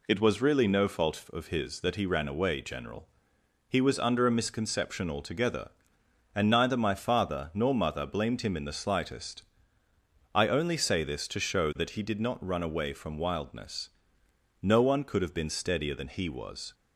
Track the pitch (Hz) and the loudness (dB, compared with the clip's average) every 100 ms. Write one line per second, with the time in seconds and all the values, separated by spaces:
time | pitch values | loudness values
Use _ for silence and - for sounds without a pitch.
0 | - 104 110 98 135 143 107 98 101 - | 0 4 4 4 2 4 4 4 2 2
1 | 80 - - - - 82 64 - 90 98 | 0 0 -10 -12 -4 -4 -4 -4 -4 -2
2 | 95 85 71 71 92 69 - 65 58 58 | 0 0 0 -2 0 -2 -6 -10 -10 -14
3 | - _ _ _ _ _ _ 131 131 - | -16 _ _ _ _ _ _ 4 4 2
4 | 117 120 123 117 113 - 110 - - - | 0 4 4 2 -2 -4 -4 -2 -4 -4
5 | 90 73 - 87 120 64 - _ _ _ | -4 -4 -8 -2 -2 -2 -10 _ _ _
6 | _ _ _ 104 104 117 127 127 107 95 | _ _ _ 2 4 6 4 4 2 0
7 | - 120 92 71 71 90 123 131 80 73 | 2 2 2 -2 -6 0 2 2 0 0
8 | 73 95 113 120 110 82 71 71 - 95 | -4 -2 -2 0 -2 -2 -4 -6 -2 -2
9 | 76 58 - - _ _ _ _ _ _ | -2 -10 -14 -16 _ _ _ _ _ _
10 | _ _ _ 95 107 135 175 165 - 90 | _ _ _ 2 4 2 0 -2 0 0
11 | 71 73 - 104 - 98 78 76 85 - | 0 -4 -6 -6 -2 0 0 0 -4 -4
12 | 104 104 117 117 92 87 85 80 73 69 | -4 -2 -2 -4 -4 -2 -2 -2 -4 -6
13 | 80 76 85 85 69 57 50 - - _ | -10 -4 -2 -2 -6 -12 -12 -12 -12 _
14 | _ _ _ _ _ _ 92 113 131 139 | _ _ _ _ _ _ 4 6 6 2
15 | 139 101 87 - 78 - - 85 73 64 | 0 -2 0 -2 -4 -4 -2 0 -2 -4
16 | 71 - 87 64 50 - - _ _ | -8 -6 -6 -6 -10 -12 -16 _ _